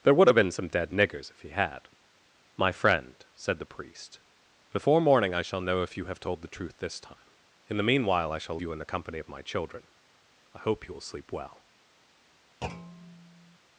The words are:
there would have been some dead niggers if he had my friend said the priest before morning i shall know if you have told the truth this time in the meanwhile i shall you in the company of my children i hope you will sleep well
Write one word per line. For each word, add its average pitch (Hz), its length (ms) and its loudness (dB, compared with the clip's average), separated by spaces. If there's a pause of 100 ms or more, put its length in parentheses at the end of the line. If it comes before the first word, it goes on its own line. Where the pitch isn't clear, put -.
there 139 120 8
would 180 120 8
have 123 80 8
been 101 160 6
some 90 160 -6
dead 85 240 -2
niggers 90 380 0
if - 120 -20
he 82 80 -16
had 76 380 -4 (680)
my 95 140 4
friend 78 520 0 (120)
said 87 240 -4
the - 80 -10
priest - 520 -18 (520)
before 143 280 2
morning 123 360 4
i 87 80 0
shall 92 180 -4
know 90 220 0
if - 120 -8
you 87 100 -6
have 92 140 -10
told 87 220 -6
the 85 60 -14
truth - 300 -10
this - 220 -8
time - 180 -20 (500)
in 104 100 -4
the 104 120 2
meanwhile 95 420 2
i 80 80 -4
shall 82 220 -6
you 85 100 -6
in 78 80 -8
the 78 120 -10
company 85 280 -6
of 76 100 -14
my 69 140 -14
children - 420 -6 (720)
i - 40 -16
hope - 280 -2
you - 60 -12
will - 80 -14
sleep - 300 -14
well 71 340 -12 (2250)